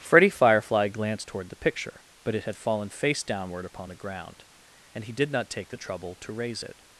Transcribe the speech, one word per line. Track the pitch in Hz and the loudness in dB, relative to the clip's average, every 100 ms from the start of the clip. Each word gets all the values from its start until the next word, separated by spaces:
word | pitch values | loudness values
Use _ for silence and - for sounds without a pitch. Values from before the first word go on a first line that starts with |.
Freddie | - 165 196 | 8 8 8
Firefly | - 123 110 - 110 104 | 6 6 6 4 2 2
glanced | 110 107 107 - | 0 -4 -4 -6
toward | 101 92 | -10 -10
the | |
picture. | - 160 - - - - - | -4 -4 -2 -12 -14 -20 -8
But | 120 | -4
it | 107 | -4
had | 110 | -4
fallen | 101 - 107 104 | -6 -2 -2 -4
face | - 143 147 | -2 0 0
downward | - 101 92 90 | -4 -6 -4 -8
upon | 90 - 92 | -8 -12 -14
the | |
ground. | 87 101 92 82 - - - - - - | -10 -8 -8 -12 -18 -20 -20 -20 -20 -14
And | 123 | -12
he | 110 | -10
did | 117 147 | -2 0
not | 135 110 | 0 -4
take | - 95 | -8 -10
the | 120 | -12
trouble | - 90 87 90 | -8 -8 -8 -10
to | - | -10
raise | 110 120 110 | -8 -6 -8
it. | - - - | -12 -16 -20